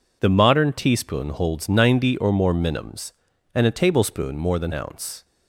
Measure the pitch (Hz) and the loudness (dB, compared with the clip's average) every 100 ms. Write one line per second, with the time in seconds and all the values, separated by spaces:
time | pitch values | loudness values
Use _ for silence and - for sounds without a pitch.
0 | _ _ 104 95 110 143 151 - 139 120 | _ _ 2 6 6 4 0 0 0 0
1 | - 71 71 76 85 78 - 101 120 127 | -2 -6 -6 -4 -4 -2 0 2 4 2
2 | 127 127 104 98 92 85 85 69 55 - | 0 0 0 2 2 2 0 -4 -8 -14
3 | - _ _ _ _ 123 117 - 180 151 | -16 _ _ _ _ 0 0 2 2 2
4 | 101 - 67 71 85 90 82 76 - - | 0 -2 -6 -4 -2 -2 -2 -6 -10 -12
5 | - - _ _ | -14 -16 _ _